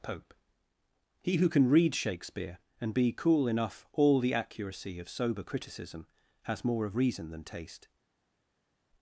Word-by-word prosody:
Pope. - - -10 0.9
He 180 -1 +1
who 175 +1 +4
can 140 -6 +5
read 160 +1 +6
Shakespeare, 90 -5 -4 0.2
and 110 -2 -4
be 125 -2 +3
cool 155 -1 +3
enough 115 -2 -2
all 145 -2 +6
the 125 0 +1
accuracy 100 -5 -5
of 90 - -11
sober 115 -3 -3
criticism, 80 -1 -9 0.4
has - - -5
more 115 -3 0
of 105 +2 -7
reason 125 -10 0
than 80 -1 -12
taste. 80 0 -13
115 Hz, 145 wpm, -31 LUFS, 95-135 Hz, 0.9 s, read